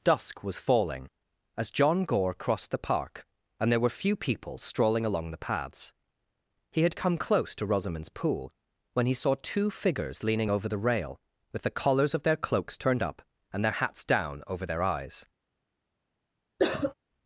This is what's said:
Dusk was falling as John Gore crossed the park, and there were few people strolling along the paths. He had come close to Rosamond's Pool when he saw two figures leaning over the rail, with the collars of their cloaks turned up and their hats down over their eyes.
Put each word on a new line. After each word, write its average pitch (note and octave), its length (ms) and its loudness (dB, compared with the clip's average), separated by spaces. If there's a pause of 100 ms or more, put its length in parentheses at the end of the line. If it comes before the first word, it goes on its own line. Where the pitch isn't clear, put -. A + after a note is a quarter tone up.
Dusk - 400 2
was G2 140 -4
falling D#2 520 2 (460)
as A2+ 140 -2
John E3+ 360 4
Gore F#2 280 0
crossed - 380 -2
the - 80 -4
park, - 480 -4 (320)
and A2+ 120 4
there A#2 80 4
were A#2+ 100 2
few G3+ 260 0
people - 420 -4
strolling A2+ 480 2
along E2+ 240 0
the D#2+ 80 -6
paths. - 560 -6 (800)
He D#3+ 100 0
had E3 140 2
come F3 240 0
close F3 360 0
to G#2 120 -2
Rosamond's F#2 420 -2
Pool D#2 420 -2 (420)
when B2 120 2
he B2+ 80 2
saw C3+ 220 2
two G3+ 340 -2
figures A2 540 -2
leaning A2 280 2
over G2+ 200 0
the G#2 140 -2
rail, F#2+ 360 0 (320)
with - 120 -6
the - 120 -2
collars C#3+ 380 2
of D3+ 80 -2
their D#3 160 2
cloaks - 400 -2
turned B2+ 240 0
up D#2+ 200 -6 (300)
and G2 100 -2
their - 180 0
hats - 260 -4
down D#2 420 0
over F#2 180 -4
their E2 160 -2
eyes. D2+ 440 -2 (2000)